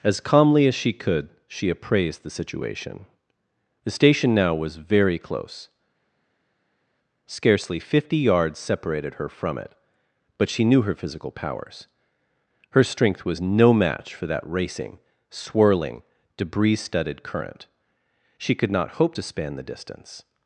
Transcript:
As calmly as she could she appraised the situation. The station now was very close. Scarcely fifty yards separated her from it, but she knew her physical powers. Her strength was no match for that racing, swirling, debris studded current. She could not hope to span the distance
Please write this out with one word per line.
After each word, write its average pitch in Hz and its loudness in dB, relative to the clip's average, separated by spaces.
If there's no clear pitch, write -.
As 104 0
calmly 147 4
as 127 2
she - -2
could 76 -2
she - -4
appraised 85 -2
the 78 -12
situation. - -10
The 107 -4
station 143 4
now 92 4
was 80 -6
very 92 2
close. - -10
Scarcely 98 0
fifty - -2
yards 87 0
separated 78 -6
her 73 -8
from 78 -8
it, - -14
but 104 0
she - -2
knew 127 4
her 98 -4
physical 76 -10
powers. - -12
Her 135 4
strength - 0
was 82 -4
no 107 6
match 87 0
for 87 -8
that 78 -4
racing, 82 -6
swirling, 90 0
debris 107 0
studded 76 -6
current. - -10
She - -2
could 104 4
not 92 -2
hope 165 0
to - -6
span 73 -8
the 67 -12
distance - -16